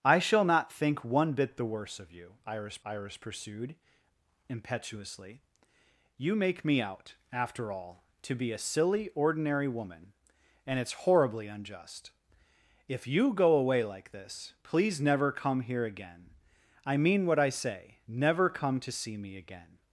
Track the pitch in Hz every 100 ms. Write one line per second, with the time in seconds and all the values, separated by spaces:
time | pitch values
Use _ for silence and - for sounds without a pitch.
0 | 135 165 - 214 185 165 - - 147 147
1 | 117 135 160 135 135 - 117 110 104 -
2 | 87 87 87 101 110 110 104 - 104 104
3 | 101 - 113 - - 104 127 156 _ _
4 | _ _ _ _ - 120 - 117 - 107
5 | 98 - 95 123 _ _ _ _ _ _
6 | _ - 147 214 190 180 151 139 104 95
7 | - - _ 123 120 - 110 95 90 92
8 | _ _ - 123 123 107 - 156 170 208
9 | 208 151 151 156 151 143 139 117 98 85
10 | 92 _ _ _ _ _ - 131 120 -
11 | - 180 131 110 104 104 101 95 85 -
12 | - _ _ _ _ _ _ _ - 131
13 | 120 151 269 196 170 151 131 127 107 95
14 | - 101 98 - - _ - 156 214 156
15 | 147 143 143 - 139 131 120 123 113 101
16 | 92 87 87 - _ _ _ _ 135 143
17 | 160 202 180 151 139 - 127 95 - _
18 | - 117 147 170 180 - 139 131 - -
19 | 117 104 101 95 87 92 82 _ _